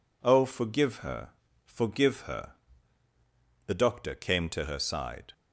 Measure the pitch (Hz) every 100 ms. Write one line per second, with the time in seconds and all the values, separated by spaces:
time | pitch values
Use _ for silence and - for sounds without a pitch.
0 | _ _ 127 131 127 - 117 113 143 113
1 | 69 60 - _ _ _ _ - 117 -
2 | 139 - - 58 - _ _ _ _ _
3 | _ _ _ _ _ _ - 90 120 -
4 | - - - 90 82 - 73 71 - 80
5 | 62 60 - _ _